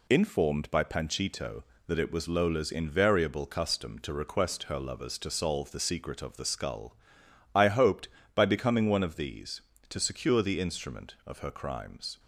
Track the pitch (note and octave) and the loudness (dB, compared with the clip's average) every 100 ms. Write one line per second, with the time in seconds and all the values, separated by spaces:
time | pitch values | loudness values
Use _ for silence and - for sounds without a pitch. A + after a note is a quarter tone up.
0 | _ C#3+ G3+ - D#2+ D2 - D#2+ D#2 E2+ | _ 4 4 4 2 2 0 0 0 -2
1 | D#2+ - G2 - B1 G#1+ - _ - D#2+ | -2 -2 -4 -4 -8 -10 -16 _ -2 0
2 | D#2+ E2 E2+ E2+ F2 D#2+ D2+ D#2 D#2+ D#2 | 0 -2 0 0 2 0 -2 -4 -2 4
3 | G#2 G2 D#2 C#2+ C#2+ - E2 - A#1 G#1+ | 4 4 2 -2 -6 -4 -2 -4 -6 -10
4 | - D2 D2 - F2+ - - C#2+ C2+ B1 | -8 -6 -2 0 0 -2 -6 -6 -6 -8
5 | B1 - D#2 - E2 C#2+ C#2+ D2 - E2+ | -8 -8 -6 -2 0 -2 -4 -6 -4 -4
6 | - C2+ C2 - B1+ - C#2+ A1 A1+ _ | -6 -8 -10 -8 -6 -4 -4 -6 -12 _
7 | _ - - - _ G2 G#2 G#2+ A#2+ F#2 | _ -20 -20 -20 _ 4 6 8 4 4
8 | - - _ - G#2 G#2 B2 A#2 G#2+ G2+ | -6 -20 _ 2 4 4 2 2 4 2
9 | F2+ D#2+ C#2+ G#1+ - - _ _ _ G2+ | 0 -4 -8 -8 -12 -14 _ _ _ -4
10 | - G2 D#3 A#2+ G2 F2+ F2+ - C#2+ A1+ | -4 0 4 4 4 0 -2 -4 -10 -10
11 | - - - C2 D2 - C#2+ B1 G1+ G1+ | -14 -18 -14 -8 -10 -6 -6 -6 -8 -12
12 | - - | -12 -12